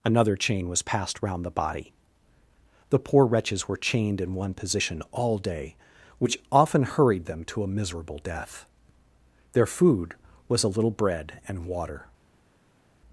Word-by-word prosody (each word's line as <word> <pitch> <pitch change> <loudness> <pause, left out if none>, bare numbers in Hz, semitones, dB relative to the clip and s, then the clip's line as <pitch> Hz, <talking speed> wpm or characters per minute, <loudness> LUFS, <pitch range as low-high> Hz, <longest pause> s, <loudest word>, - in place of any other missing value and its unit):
Another 115 -3 +4
chain 95 -2 0
was 90 0 +1
passed - - -3
round 90 -4 -4
the 90 - -6
body. - - -4 1.0
The - - +4
poor 140 -1 +6
wretches 110 -5 0
were 95 - -3
chained 105 -5 0
in 90 0 -4
one 95 0 -5
position 95 -5 -2
all 120 -3 0
day, 95 -6 -7 0.4
which - - 0
often 145 +2 +6
hurried 120 - +3
them 80 +1 -9
to 105 - -5
a - - -4
miserable 85 -7 -6
death. - - -9 0.9
Their - - +5
food 120 - +3 0.3
was 120 -1 +3
a 110 - +2
little 115 +3 +1
bread 90 -7 -3
and 95 -4 -8
water. 85 -2 -7
100 Hz, 150 wpm, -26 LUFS, 90-115 Hz, 1.0 s, poor